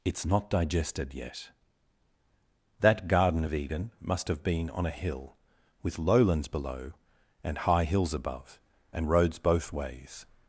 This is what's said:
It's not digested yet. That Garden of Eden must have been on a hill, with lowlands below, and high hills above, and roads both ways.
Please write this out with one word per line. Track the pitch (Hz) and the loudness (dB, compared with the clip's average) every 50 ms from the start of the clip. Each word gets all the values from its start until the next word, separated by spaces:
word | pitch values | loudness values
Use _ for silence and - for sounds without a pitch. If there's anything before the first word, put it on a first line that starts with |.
| _ | _
It's | 95 87 - - | -4 -4 -2 0
not | 85 95 104 101 - | 2 2 2 2 2
digested | - 90 85 73 80 85 76 - - - 69 65 67 | 2 2 2 2 0 0 -2 -2 -4 -6 -6 -6 -8
yet. | 65 60 60 - - - - _ _ _ _ _ _ _ _ _ _ _ _ _ _ _ _ _ _ _ _ _ _ _ _ _ _ | -10 -12 -10 -12 -16 -18 -18 _ _ _ _ _ _ _ _ _ _ _ _ _ _ _ _ _ _ _ _ _ _ _ _ _ _
That | - 107 110 104 92 | 4 4 4 4 0
Garden | 85 95 87 95 92 82 82 80 | 2 4 4 4 4 2 2 -2
of | 78 78 | -2 -2
Eden | 76 73 71 78 76 95 117 _ _ | -4 -4 -4 -6 -6 -6 -8 _ _
must | - 87 92 87 - - | -4 -4 -4 -4 -2 -4
have | 85 71 | -4 -2
been | - 95 85 82 82 80 | 0 -2 0 0 -2 -4
on | - - 87 | -4 -4 -4
a | 82 - | -4 -4
hill, | - 90 87 69 65 67 65 - _ _ _ _ _ _ _ _ _ | -4 -6 -6 -6 -6 -10 -14 -20 _ _ _ _ _ _ _ _ _
with | - 85 - | -6 -6 -4
lowlands | - 80 85 104 123 120 98 85 78 71 | -2 2 4 6 6 6 6 4 2 0
below, | - - 76 69 67 65 65 65 67 - _ _ _ _ _ _ _ _ _ - | -4 -6 -6 -6 -6 -8 -10 -12 -14 -16 _ _ _ _ _ _ _ _ _ -8
and | 82 76 | -6 -6
high | - - 95 85 85 85 | -2 2 4 4 4 4
hills | 73 95 98 92 80 78 | 2 2 0 0 0 -2
above, | 71 67 71 65 62 - - - _ _ _ _ _ _ _ - | -4 -6 -6 -8 -8 -14 -20 -20 _ _ _ _ _ _ _ -6
and | 80 78 76 | -4 -2 2
roads | 82 87 87 85 80 - | 4 4 4 4 0 0
both | - 87 85 82 - - 78 | 2 2 2 2 0 -4 -8
ways. | 71 71 65 64 65 65 - - - - _ - _ _ | -8 -8 -8 -10 -14 -18 -18 -18 -20 -20 _ -20 _ _